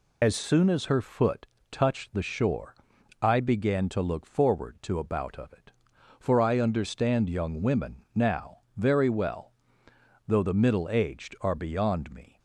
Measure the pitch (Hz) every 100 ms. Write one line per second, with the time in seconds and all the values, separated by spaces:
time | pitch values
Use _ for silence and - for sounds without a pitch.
0 | _ _ 117 - - 151 190 165 - 135
1 | - - 120 - - _ _ - 135 -
2 | - 101 - - 110 62 - _ _ _
3 | _ _ 110 123 127 113 104 95 92 -
4 | 90 80 - - 139 87 62 - - 87
5 | 78 80 65 - 64 - - _ _ _
6 | - - - 123 113 123 117 110 101 -
7 | 120 120 95 87 82 80 107 135 65 62
8 | _ - 117 80 - - _ - 120 143
9 | 135 110 87 58 - _ _ _ - _
10 | _ _ - 107 92 95 123 104 85 117
11 | 87 - - - 98 80 85 85 107 90
12 | 71 - - _